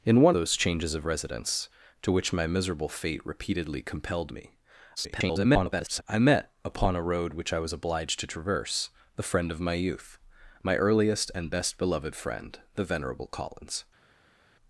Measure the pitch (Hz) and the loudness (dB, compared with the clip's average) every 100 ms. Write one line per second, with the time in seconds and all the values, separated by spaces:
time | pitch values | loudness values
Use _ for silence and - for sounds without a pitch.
0 | 110 117 160 127 82 - 95 85 82 82 | 6 8 8 6 0 0 0 0 -2 -2
1 | 76 80 65 60 - - - _ - _ | -2 -4 -4 -6 -4 -6 -8 _ -20 _
2 | - 92 - 90 80 90 92 80 76 - | 0 2 2 0 2 0 0 -2 -6 -4
3 | 82 78 - - - 87 78 71 - 76 | -4 -4 -8 -8 -4 -2 -2 -6 -6 -8
4 | - 87 76 58 - _ _ - - - | -4 -4 -4 -10 -14 _ _ -20 -16 -10
5 | - - 98 82 104 139 92 90 80 - | -8 -2 0 2 6 6 4 -2 -4 -8
6 | - 107 127 123 - _ - - 98 90 | -2 4 4 4 0 _ -10 0 2 2
7 | 85 87 85 73 85 82 80 78 85 80 | 0 0 -2 -4 -2 -2 -2 -4 -2 -2
8 | 80 - 80 85 80 85 - - - _ | -2 -6 -6 -6 -2 -2 -2 -6 -6 _
9 | _ - - 92 85 82 87 85 92 - | _ -8 0 0 0 -2 -2 0 0 -2
10 | - - - - - - 95 92 101 110 | -10 -20 -20 -20 -20 -6 0 4 6 6
11 | 107 104 - 95 82 90 - - 92 82 | 4 2 -2 -4 -2 -2 -2 0 0 0
12 | 73 - - 57 - - _ - 90 85 | -2 -6 -6 -6 -10 -16 _ -6 -2 -2
13 | 65 - 60 - - - - - - _ | -4 -6 -8 -8 -8 -10 -10 -10 -10 _
14 | _ _ _ _ _ _ | _ _ _ _ _ _